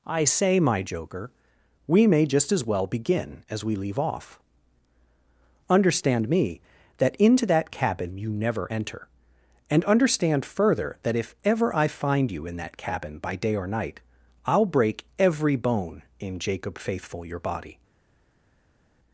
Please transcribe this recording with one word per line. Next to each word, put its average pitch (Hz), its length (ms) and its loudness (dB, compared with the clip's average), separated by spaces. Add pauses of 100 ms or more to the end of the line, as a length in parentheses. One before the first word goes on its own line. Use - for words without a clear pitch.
"I 160 180 -2
say, 185 360 2
my 120 220 2
joker, 90 500 -10 (560)
we 214 200 6
may 156 180 6
just 139 260 0
as 180 120 0
well 101 240 0
begin 113 640 -4
as 107 140 -8
we 110 120 0
leave 101 240 -4
off. - 400 -6 (1300)
Understand 160 580 2
me, 123 340 0 (360)
that 131 180 2
into 233 300 4
that 160 260 0
cabin 92 460 -4
you 107 140 -6
never 107 380 -4
enter; - 400 -8 (600)
and 156 160 2
understand 196 600 2
further, - 580 0
that 117 140 0
if - 260 -6
ever 226 320 2
I 151 140 2
find 139 420 0
you 80 160 -8
in 87 80 -8
that 82 220 -10
cabin 80 420 -8
by 92 160 -6
day 107 220 -2
or 90 100 -4
night, 98 320 -4 (460)
I'll 185 200 2
break 127 400 2 (140)
every 151 380 2
bone 104 460 -2 (180)
in 92 180 -6
Jacob 95 400 -4
Faithful 90 460 -8
your 85 160 -10
body. 85 360 -6 (1400)